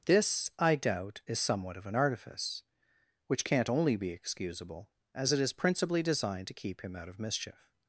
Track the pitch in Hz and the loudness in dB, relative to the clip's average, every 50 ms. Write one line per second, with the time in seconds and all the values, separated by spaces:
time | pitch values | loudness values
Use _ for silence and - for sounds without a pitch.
0 | _ - 170 208 208 - - - - - _ - 170 165 156 135 - 123 95 90 | _ 6 6 6 6 2 -2 -4 -6 -8 _ 2 4 4 4 4 2 0 0 0
1 | 92 101 - - _ - 113 - - - 110 98 92 92 87 95 98 101 104 120 | -4 -8 -10 -14 _ -6 -4 -2 0 0 0 0 -2 -6 -8 -8 -8 -2 2 2
2 | 143 143 127 - - - - - - - - - _ _ _ _ _ _ _ _ | 4 4 2 -2 -8 -14 -10 -8 -8 -8 -8 -10 _ _ _ _ _ _ _ _
3 | _ _ _ _ _ _ 139 - - - 151 131 113 - 120 151 170 151 113 98 | _ _ _ _ _ _ -2 -2 2 2 4 4 4 4 2 2 4 4 2 2
4 | 101 90 85 87 - - - - 98 87 87 - 87 85 87 85 98 _ _ _ | 0 -4 -6 -6 -8 -8 -6 -4 -6 -6 -6 -8 -10 -12 -12 -14 -14 _ _ _
5 | _ _ _ - 135 139 147 139 135 123 - - - 180 180 - 180 165 175 170 | _ _ _ -2 0 2 2 2 2 0 0 2 2 2 2 2 0 0 0 0
6 | 160 165 151 - - 101 95 92 92 - - - - 101 90 - - 95 92 90 | 2 2 0 2 0 -2 -2 -4 -6 -8 -10 -8 -6 -6 -6 -6 -8 -8 -8 -8
7 | 85 90 90 101 110 110 - - - - - - _ _ _ _ _ | -10 -10 -8 -6 -6 -4 -4 -4 -6 -10 -12 -20 _ _ _ _ _